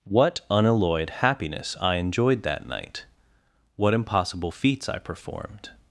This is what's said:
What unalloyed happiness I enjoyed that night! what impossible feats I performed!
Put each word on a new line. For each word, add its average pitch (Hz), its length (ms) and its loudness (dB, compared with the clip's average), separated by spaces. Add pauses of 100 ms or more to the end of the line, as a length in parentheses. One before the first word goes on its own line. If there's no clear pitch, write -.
What 131 460 2
unalloyed 104 600 4
happiness - 680 -4
I 92 160 -2
enjoyed 104 480 0
that 73 240 -6
night! 50 380 -12 (680)
what 104 180 4
impossible 92 580 0
feats 135 400 0
I - 100 -6
performed! - 720 -12 (200)